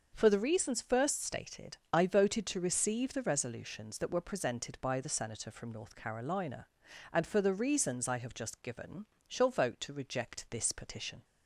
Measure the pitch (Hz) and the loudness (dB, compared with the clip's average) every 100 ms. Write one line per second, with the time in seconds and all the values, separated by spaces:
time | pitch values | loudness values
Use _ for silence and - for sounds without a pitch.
0 | _ - 220 202 247 370 - 240 - 247 | _ 4 6 6 4 2 0 -4 2 2
1 | 285 - - - - - - - _ 165 | 2 0 -4 -6 -8 -14 -14 -16 _ 4
2 | 185 202 202 233 190 190 175 - 214 226 | 6 6 6 4 -2 -2 0 2 2 0
3 | 254 277 233 143 123 113 104 - 107 - | -2 -2 0 0 0 -6 -10 -10 -10 -6
4 | 170 175 - 196 139 120 - - 131 131 | -2 -2 -2 -2 -2 -2 -6 -4 -2 0
5 | 143 - 110 107 - - 117 113 110 - | -2 -4 -4 -6 -10 -10 -10 -8 -12 -10
6 | 113 110 127 196 165 120 - _ - - | -8 -6 -2 -2 -2 -8 -14 _ -20 -18
7 | - - - 214 196 190 254 294 - 123 | -2 0 2 4 4 2 2 2 2 0
8 | 120 123 117 - 113 - - - - 175 | -2 -2 -4 -6 -8 -6 -10 -8 -10 -10
9 | 208 _ _ - 254 247 123 - - 143 | -12 _ _ 2 4 4 0 0 -8 -8
10 | 131 127 113 - - 113 - - - - | -4 -4 -4 -10 -8 -2 -2 -2 -10 -10
11 | - - _ _ | -10 -12 _ _